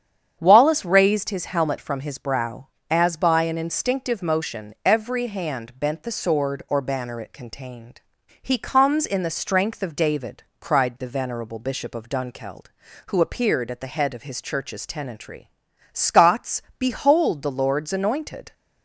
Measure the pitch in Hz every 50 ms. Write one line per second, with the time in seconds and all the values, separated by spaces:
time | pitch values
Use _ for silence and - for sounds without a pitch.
0 | _ _ _ _ _ _ _ _ 160 175 202 226 269 311 311 - - 175 180 196
1 | 196 202 208 208 - - 208 180 - - - 175 160 156 139 - - - 143 135
2 | 135 147 135 - _ 139 135 123 117 117 113 123 135 _ _ _ _ _ 160 170
3 | 170 180 165 156 190 170 165 160 165 165 160 165 165 170 - - - 247 262 269
4 | _ 254 240 196 180 165 156 160 160 - - 110 104 107 - _ _ 185 214 226
5 | 214 233 254 240 240 226 196 196 175 156 139 120 113 - 120 131 147 147 156 160
6 | _ 240 - - - 180 160 147 143 139 139 131 - _ 143 143 131 131 135 131
7 | 123 123 120 117 110 - - - 127 113 - - 135 127 123 120 117 120 123 -
8 | _ _ _ _ _ _ _ _ - - 262 233 - - - 269 269 277 294 311
9 | 302 - 202 190 180 165 - - - - 190 185 190 220 214 - 196 170 147 -
10 | 165 151 151 143 127 113 - - _ _ _ _ - - 156 139 131 127 120 -
11 | 131 123 120 135 131 127 123 117 117 117 117 110 117 131 131 - - 117 - 117
12 | 110 - - 131 127 123 - - 127 98 92 - _ - _ _ _ - - -
13 | _ - - 175 165 - - - 247 220 165 131 120 113 123 _ 131 127 - 160
14 | 147 139 - 120 - 143 127 - - - - 139 135 - 110 101 - - - 156
15 | 143 131 110 - - - 87 65 - _ _ _ _ _ _ _ _ _ _ -
16 | - - - 202 170 226 226 233 _ - - - _ _ _ _ 254 254 220 -
17 | - 277 302 339 330 247 170 143 135 147 131 131 135 135 139 147 156 - 196 190
18 | 190 202 262 311 302 - - 62 - - _ _ _ _ _ _